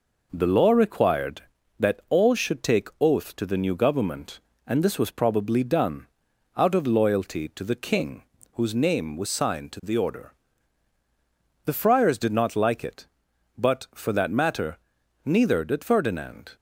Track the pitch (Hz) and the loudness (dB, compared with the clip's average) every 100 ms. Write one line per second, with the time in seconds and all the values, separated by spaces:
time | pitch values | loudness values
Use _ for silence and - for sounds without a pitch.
0 | _ _ _ 87 90 98 190 233 214 - | _ _ _ -2 2 4 4 4 2 2
1 | 98 73 69 73 _ _ _ _ 104 - | 2 2 -4 -10 _ _ _ _ 0 0
2 | _ 160 226 233 - 151 - 107 - _ | _ 4 4 2 -2 -4 0 0 -2 _
3 | 156 120 - - 92 95 95 90 123 147 | 2 2 -2 -10 -4 -2 -2 0 0 0
4 | 98 71 73 - _ _ - 123 190 - | -4 -6 -14 -20 _ _ -4 0 0 -2
5 | 110 - 117 107 104 117 123 165 104 71 | -4 0 0 0 0 -2 0 0 -2 -6
6 | - _ _ _ _ - 175 185 135 113 | -16 _ _ _ _ -2 0 2 2 2
7 | 107 101 92 85 78 - 98 120 - 214 | 4 2 -2 -8 -8 -10 -6 -6 -2 -2
8 | 151 - _ _ _ - 113 113 160 151 | -2 -10 _ _ _ -4 -2 0 0 0
9 | 80 78 98 - 127 82 71 - 95 113 | -4 -8 -6 -4 -4 -4 -10 -14 -4 -2
10 | 87 - - _ _ _ _ _ _ _ | -2 -6 -20 _ _ _ _ _ _ _
11 | _ _ _ _ _ _ - 143 214 262 | _ _ _ _ _ _ -6 0 4 6
12 | 214 120 117 107 117 107 110 117 - - | 4 2 0 0 0 2 0 0 -8 -12
13 | - _ _ _ _ - 123 127 - - | -20 _ _ _ _ 2 2 2 -8 -6
14 | - 101 90 110 160 - 80 78 _ _ | -2 0 0 0 0 -2 -6 -8 _ _
15 | _ _ 131 196 240 92 78 143 - 233 | _ _ 0 2 2 2 0 -6 0 0
16 | 131 85 67 55 - - | 0 -4 -8 -16 -20 -20